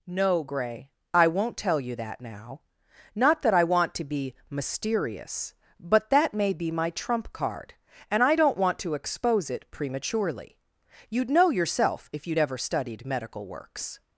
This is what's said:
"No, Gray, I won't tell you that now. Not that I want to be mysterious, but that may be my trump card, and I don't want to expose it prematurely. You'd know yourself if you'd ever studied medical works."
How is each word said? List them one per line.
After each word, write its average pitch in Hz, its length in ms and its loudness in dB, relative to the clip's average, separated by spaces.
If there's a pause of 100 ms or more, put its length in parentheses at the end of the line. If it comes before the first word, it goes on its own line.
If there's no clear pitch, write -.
"No, 180 360 2
Gray, 135 480 -6 (220)
I 170 140 8
won't 196 300 0
tell 170 220 0
you 123 160 -6
that 113 260 -8
now. 117 400 -14 (540)
Not 269 260 2
that 220 120 4
I 175 100 6
want 175 320 2
to 160 80 -6
be 139 320 -4 (140)
mysterious, 143 1040 -4 (260)
but 214 300 2
that 294 240 4
may 202 200 0
be 160 180 -4
my 165 180 -2
trump 226 440 -4
card, 113 420 -6 (340)
and 220 140 2
I 294 120 6
don't 311 220 4
want 185 220 0
to 165 140 -4
expose 208 560 0
it 123 220 -6
prematurely. 139 880 -4 (500)
You'd 233 200 -2
know 339 200 6
yourself 180 600 0
if - 160 -8
you'd 160 120 0
ever 135 200 2
studied 117 480 -4
medical 113 420 -6
works." - 520 -12 (180)